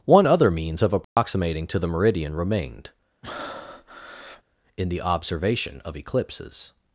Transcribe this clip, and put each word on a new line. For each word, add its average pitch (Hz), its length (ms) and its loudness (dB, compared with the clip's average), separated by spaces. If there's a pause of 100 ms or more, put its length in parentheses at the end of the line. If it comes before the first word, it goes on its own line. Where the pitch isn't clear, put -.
One 180 220 8
other 147 240 6
means 80 320 -2
of 101 120 2
approximating 85 720 -2
to - 100 -2
the 85 100 0
meridian 85 460 0
remained, 85 540 -4 (1900)
in 90 140 -2
the 90 100 -2
observation 87 840 -2
of 78 100 -10
eclipses. - 760 -6 (220)